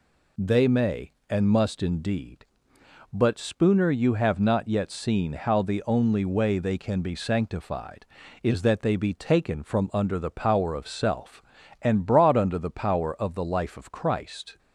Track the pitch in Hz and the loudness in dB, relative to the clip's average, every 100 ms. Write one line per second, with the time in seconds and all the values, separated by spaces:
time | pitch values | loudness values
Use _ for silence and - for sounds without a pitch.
0 | _ _ _ - 95 117 131 123 117 64 | _ _ _ -8 2 4 6 4 2 -2
1 | 69 _ _ 104 101 110 107 - 92 85 | -10 _ _ 0 4 4 2 -2 -2 -2
2 | 87 92 62 64 - _ _ _ - - | -2 -6 -8 -18 -20 _ _ _ -20 -20
3 | - 98 120 - - - 170 196 180 131 | -14 0 0 0 -12 0 4 4 2 2
4 | 123 110 113 95 104 113 110 107 92 - | 2 2 0 2 2 2 0 -2 -2 -6
5 | - 107 85 71 - 107 98 101 - 117 | -2 0 0 -4 0 0 0 -4 0 2
6 | 117 104 95 95 107 98 92 95 - 95 | 2 2 0 0 0 0 -2 -4 -4 -4
7 | 90 87 - 113 110 82 - 67 57 - | -4 -6 -2 -2 -2 -6 -8 -10 -10 -18
8 | - - - - 123 104 113 107 110 104 | -20 -20 -20 -4 -2 2 2 2 0 0
9 | 104 92 - 165 165 78 73 107 98 104 | 0 -4 0 0 0 -8 -2 -2 0 -2
10 | 101 90 82 - 113 104 87 76 - - | -2 -2 -4 -4 0 2 0 -6 -8 -4
11 | 113 71 - - _ - - - 123 107 | -2 -2 -10 -20 _ -20 -20 -4 0 0
12 | 90 127 165 117 95 87 82 - 104 90 | 4 4 6 4 0 -2 -6 -4 -2 0
13 | 80 - 101 87 85 90 85 - - - | -2 -4 -6 -4 -4 -4 -4 -10 -18 -6
14 | 165 110 - - - - _ | -4 -4 -8 -18 -18 -20 _